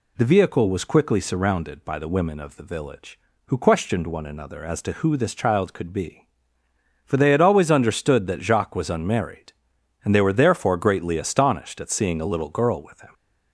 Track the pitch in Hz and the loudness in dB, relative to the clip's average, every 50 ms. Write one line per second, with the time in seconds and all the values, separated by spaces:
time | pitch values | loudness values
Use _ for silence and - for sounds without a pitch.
0 | _ _ _ - 120 117 175 202 190 - - 139 113 95 92 87 - - - 156 | _ _ _ -2 2 4 6 6 4 4 2 2 2 2 0 -2 -4 2 2 2
1 | - - 117 98 - - - 90 95 101 95 85 78 73 73 - _ - 78 76 | 2 4 0 -2 0 -2 -4 0 0 0 0 -2 -4 -8 -12 -14 _ -10 -8 -8
2 | 78 82 87 95 85 80 76 76 73 71 - - 80 82 87 80 76 69 69 - | -6 -2 0 0 0 -2 -4 -8 -12 -14 -16 -20 -12 -10 -10 -8 -8 -10 -14 -18
3 | - - - _ _ _ _ _ _ _ 139 127 - 220 220 - - - 104 90 | -20 -20 -20 _ _ _ _ _ _ _ -6 2 4 2 2 2 0 -4 -4 -4
4 | 82 82 80 80 76 73 73 76 73 71 - 76 76 80 85 - - 95 85 - | -4 -4 -6 -8 -8 -10 -12 -12 -14 -14 -14 -12 -8 -8 -8 -6 -6 -8 -6 -2
5 | - 160 151 135 117 98 - - - 120 107 101 92 87 _ - 98 85 90 98 | -2 -2 0 0 -2 -4 -4 -2 0 0 0 0 -2 -4 _ -14 -14 -8 -6 -6
6 | 87 76 - _ _ _ _ _ _ _ _ _ _ _ _ _ _ _ _ _ | -8 -8 -12 _ _ _ _ _ _ _ _ _ _ _ _ _ _ _ _ _
7 | _ _ - 131 143 143 143 143 170 190 202 202 180 151 156 139 123 113 104 - | _ _ 0 2 4 4 6 6 6 6 6 4 4 4 2 4 4 2 0 0
8 | - - 135 117 92 90 90 71 85 98 110 107 101 _ - 92 80 - 87 80 | 0 2 2 2 2 -2 -6 -6 0 0 0 0 0 _ -6 -6 -4 -4 -4 -4
9 | 80 92 113 117 90 69 - _ _ - _ _ _ _ _ _ _ _ _ _ | -2 -2 -2 -2 -4 -6 -10 _ _ -20 _ _ _ _ _ _ _ _ _ _
10 | _ 104 101 104 98 95 98 107 139 180 180 - - 95 90 85 87 107 98 92 | _ 2 4 4 4 4 4 4 4 4 4 2 0 0 0 2 2 0 0 0
11 | 80 85 85 80 76 - - - 139 139 107 76 - - - - - - - - | -2 -4 -4 -4 -4 -2 0 2 2 2 0 -2 -8 -16 -14 -14 -10 -8 -4 -2
12 | 113 92 85 80 80 101 85 82 78 76 - - 117 120 101 73 76 - - _ | -2 -2 -2 -4 -4 -4 -4 -4 -6 -6 -4 -2 -2 -2 -2 -4 -8 -16 -20 _
13 | - - _ _ _ _ _ _ _ _ | -20 -20 _ _ _ _ _ _ _ _